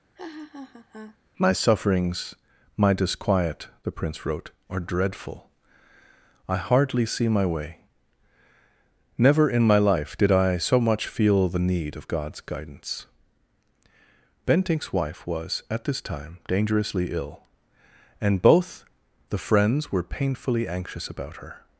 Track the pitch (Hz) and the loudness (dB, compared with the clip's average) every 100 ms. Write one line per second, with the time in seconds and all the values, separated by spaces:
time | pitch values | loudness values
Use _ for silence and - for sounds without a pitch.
0 | _ - 339 302 302 285 262 240 _ 214 | _ -20 -16 -16 -16 -16 -18 -20 _ -18
1 | 214 _ _ - 185 190 - 107 104 92 | -18 _ _ 0 0 2 2 2 2 2
2 | 90 87 - - _ _ _ - 101 92 | 0 -4 -12 -18 _ _ _ 0 2 4
3 | 92 - - 95 85 76 - _ - - | 0 -2 0 2 0 -4 -16 _ -10 -6
4 | 82 - 78 78 - _ _ 95 87 90 | -6 -6 -6 -6 -8 _ _ -6 -2 0
5 | 95 - - - _ _ _ _ _ _ | -2 -4 -12 -14 _ _ _ _ _ _
6 | _ _ _ _ - 92 87 127 139 127 | _ _ _ _ -6 -4 2 2 4 0
7 | 110 - 117 107 95 82 76 - _ _ | -2 0 0 2 0 -2 -6 -12 _ _
8 | _ _ _ _ _ _ _ _ _ _ | _ _ _ _ _ _ _ _ _ _
9 | _ - 123 147 151 120 113 104 101 87 | _ 2 4 6 4 4 4 6 4 2
10 | 76 - 101 95 95 87 - 127 113 107 | -2 0 4 4 4 0 2 2 2 0
11 | - - 104 98 92 90 90 90 76 76 | -4 0 4 4 2 2 0 0 -4 -8
12 | - 80 76 - - 73 76 71 - - | -6 -4 -4 -10 -10 -10 -10 -14 -12 -12
13 | - _ _ _ _ _ _ _ _ _ | -14 _ _ _ _ _ _ _ _ _
14 | _ _ _ _ - 160 185 156 - 92 | _ _ _ _ 0 0 2 -4 -2 -2
15 | 76 76 - 82 82 - _ 113 - 135 | -2 -6 -6 -6 -6 -10 _ -4 -4 -6
16 | - 76 76 85 - 95 107 107 104 95 | -6 -10 -10 -16 -4 0 2 0 0 -2
17 | 90 85 71 76 _ _ _ _ _ _ | -2 -4 -6 -12 _ _ _ _ _ _
18 | _ _ 104 95 113 170 175 - _ _ | _ _ 0 4 6 6 2 -16 _ _
19 | _ _ _ 101 - 104 104 139 - 92 | _ _ _ -6 2 4 4 0 -2 -4
20 | - - 139 131 - 117 98 90 87 87 | -4 -4 -4 -2 -2 -2 -2 -6 -6 -10
21 | - - 71 71 76 - _ | -10 -10 -10 -12 -16 -18 _